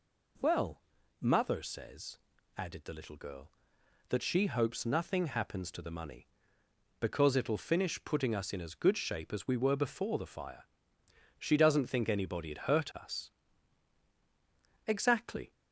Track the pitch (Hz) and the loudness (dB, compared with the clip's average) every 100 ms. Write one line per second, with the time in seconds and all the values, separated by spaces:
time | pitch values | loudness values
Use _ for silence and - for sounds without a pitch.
0 | _ _ _ - 285 330 92 - _ _ | _ _ _ -2 2 2 0 -6 _ _
1 | _ _ 120 151 - 98 - - 60 65 | _ _ 2 2 2 -2 -4 -10 -12 -12
2 | - - _ _ _ - 90 82 - 80 | -14 -16 _ _ _ -10 -8 -8 -10 -10
3 | - 76 - 67 69 _ _ _ _ _ | -10 -10 -10 -12 -16 _ _ _ _ _
4 | _ 127 - 180 202 120 117 - 117 147 | _ -2 2 0 2 2 2 0 0 0
5 | - 185 170 117 104 95 90 - 82 85 | 0 0 0 -2 -2 -4 -6 -8 -6 -6
6 | 80 60 _ _ _ _ _ _ _ _ | -8 -12 _ _ _ _ _ _ _ _
7 | 113 - 143 127 117 104 - 170 - - | -4 4 4 4 0 -4 2 2 2 -4
8 | - 151 123 107 - 92 82 - 180 214 | -2 0 2 0 -2 -6 -6 2 2 2
9 | - 82 80 101 - 123 131 139 139 - | -4 -4 -2 -4 0 2 2 2 -2 -2
10 | 208 156 87 - 69 64 - _ _ _ | -2 -2 -4 -8 -10 -10 -20 _ _ _
11 | _ - - _ - 147 156 147 123 127 | _ -20 -20 _ 2 6 8 6 2 0
12 | 110 104 92 87 78 76 - 151 - - | 2 0 0 -4 -4 -4 2 2 0 -10
13 | - - - _ _ _ _ _ _ _ | -10 -12 -12 _ _ _ _ _ _ _
14 | _ _ _ _ _ _ _ _ - 208 | _ _ _ _ _ _ _ _ -4 0
15 | - 233 - 147 - _ _ | 4 2 0 -10 -10 _ _